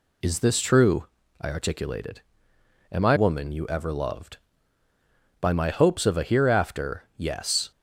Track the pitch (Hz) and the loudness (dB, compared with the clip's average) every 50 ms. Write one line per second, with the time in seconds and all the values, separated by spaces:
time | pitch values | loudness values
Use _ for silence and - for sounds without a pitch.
0 | _ _ _ _ - 87 85 - - 117 117 - - - 127 131 127 104 80 - | _ _ _ _ -4 -4 -2 0 0 0 0 0 0 4 6 6 6 6 4 2
1 | - _ _ _ _ _ _ _ - 71 73 82 - 85 80 - 73 71 62 50 | -4 _ _ _ _ _ _ _ -10 -8 -8 -4 -4 -6 -6 -4 -6 -8 -8 -8
2 | - - - - _ _ _ _ _ _ _ _ _ _ _ _ _ _ - 92 | -10 -10 -14 -14 _ _ _ _ _ _ _ _ _ _ _ _ _ _ -4 0
3 | 98 110 139 104 107 98 80 71 71 73 73 78 76 - 78 80 78 80 76 71 | 2 4 4 6 4 2 2 0 -4 -6 -6 -6 -4 -4 -6 -4 -4 -4 -4 -4
4 | 69 62 - - - _ - _ _ _ _ _ _ _ _ _ _ _ _ _ | -4 -4 -6 -8 -14 _ -20 _ _ _ _ _ _ _ _ _ _ _ _ _
5 | _ _ _ _ _ _ _ _ - 90 90 85 80 82 - - 151 180 - - | _ _ _ _ _ _ _ _ 0 0 2 2 0 -2 2 4 4 4 4 2
6 | - 110 85 82 78 - 113 127 139 127 117 104 87 - - - 71 69 - - | -2 0 0 0 -2 0 0 2 2 2 2 2 0 -2 -6 -8 -8 -8 -8 -12
7 | _ _ _ - 85 78 69 - - - - - - - _ _ | _ _ _ -8 -6 -6 -6 -6 -6 -4 -4 -4 -4 -6 _ _